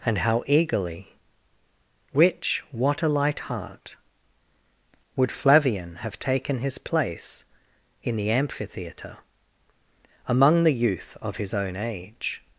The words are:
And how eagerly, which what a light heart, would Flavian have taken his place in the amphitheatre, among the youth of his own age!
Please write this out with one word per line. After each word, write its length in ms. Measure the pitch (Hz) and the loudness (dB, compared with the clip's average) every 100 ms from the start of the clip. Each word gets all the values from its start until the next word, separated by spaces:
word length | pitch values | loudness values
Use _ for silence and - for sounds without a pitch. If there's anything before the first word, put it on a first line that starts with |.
And 140 | - 104 | -2 0
how 240 | 113 113 - | 0 0 2
eagerly, 680 | 143 165 110 87 85 - _ _ _ _ _ _ _ _ _ _ | 2 2 0 -2 -6 -14 _ _ _ _ _ _ _ _ _ _
which 520 | 139 175 - - - - | 4 4 2 -6 -6 -6
what 320 | 113 135 143 | 0 0 2
a 60 | 156 | 0
light 320 | 147 143 147 | 2 0 -2
heart, 560 | - 117 90 - - - _ _ _ _ _ _ _ _ _ _ _ - | -6 -6 -6 -12 -18 -20 _ _ _ _ _ _ _ _ _ _ _ 0
would 140 | 127 | 0
Flavian 680 | - 139 151 139 101 87 85 | 2 6 6 4 -2 -6 -8
have 220 | 113 - | -8 -6
taken 420 | - 131 - 131 | -2 -2 -2 -2
his 180 | 131 - | -4 -6
place 640 | - 160 110 85 - - - _ _ _ _ _ | -2 0 0 -4 -8 -10 -12 _ _ _ _ _
in 140 | - 110 | -4 -2
the 140 | 104 | 0
amphitheatre, 880 | 117 143 - 104 - 85 - 92 95 _ _ _ _ _ _ _ _ _ _ - | 0 0 -4 -8 -8 -10 -10 -14 -14 _ _ _ _ _ _ _ _ _ _ 0
among 380 | 123 139 170 | 4 6 6
the 100 | 170 | 4
youth 440 | 127 117 90 - - | 4 2 0 -6 -8
of 140 | 107 98 | -8 -4
his 180 | 101 | -4
own 220 | 104 98 92 | -2 -2 -4
age! 640 | 117 98 92 - 113 - _ | -6 -6 -12 -10 -10 -10 _